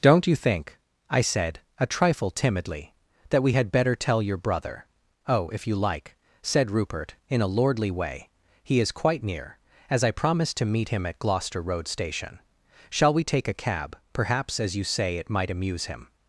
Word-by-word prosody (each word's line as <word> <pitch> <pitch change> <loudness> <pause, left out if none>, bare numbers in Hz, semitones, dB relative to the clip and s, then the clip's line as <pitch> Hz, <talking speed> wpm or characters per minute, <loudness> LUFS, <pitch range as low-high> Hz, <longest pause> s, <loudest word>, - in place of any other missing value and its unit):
"Don't 155 +5 +9
you 170 - +5
think," 110 - -1 0.3
I - - +5
said 80 -1 0 0.2
a - - +2
trifle 165 - +2
timidly, 85 -6 -2 0.3
"that 135 - +4
we 135 -2 +4
had 125 -5 +3
better 125 +3 +4
tell 115 -2 +2
your 100 -2 -2
brother?" - - -4 0.4
"Oh, - - +2
if - - -7
you 110 - +1
like," 95 -7 -2 0.3
said 100 - +2
Rupert, 110 -2 -3
in 125 -4 +1
a 95 -2 0
lordly 115 -4 +2
way. 90 -1 -6 0.3
"He 130 -3 +3
is 110 - +2
quite 160 -6 +1
near, 90 -8 -6 0.3
as 130 -2 +3
I 120 -3 +4
promised 160 +5 +1
to 120 - +1
meet 110 +1 0
him 100 -6 -2
at 85 - -7
Gloucester 95 -3 -1
Road 85 -2 -4
Station. - - -5 0.5
Shall 150 0 +5
we 165 +1 +1
take 135 -4 0
a - - -3
cab? - - -4 0.2
Perhaps, 125 +3 0
as 105 -5 -2
you 100 -2 -3
say, 90 -2 0
it 80 - -8
might 95 -4 -1
amuse 95 -1 -3
him." - - -11
110 Hz, 190 wpm, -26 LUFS, 95-130 Hz, 0.5 s, Don't